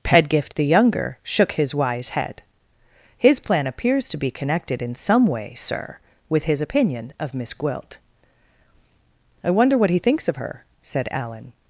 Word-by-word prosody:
Pedgift 155 -3 +3
the 150 - 0
younger 210 +10 +3
shook 205 -3 +2
his 145 -2 -1
wise 125 -4 +1
head. - - -5 0.7
"His 255 +2 +6
plan 170 -10 0
appears 245 - -1
to - - -4
be 135 -3 -3
connected 140 -1 -4
in 120 0 -6
some 230 - +4
way, 110 - -4
sir, - - 0 0.3
with 155 -1 0
his 155 -2 0
opinion 150 - -1
of 145 -4 -7
Miss 125 -3 -2
Gwilt." - - -6 1.4
"I - - -2
wonder 245 +8 +4
what 205 -5 +3
he 180 - +2
thinks 250 - +1
of - - 0
her?" - - -10 0.2
said 130 -6 -2
Allan. 115 +1 -8
155 Hz, 165 wpm, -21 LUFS, 130-210 Hz, 1.4 s, His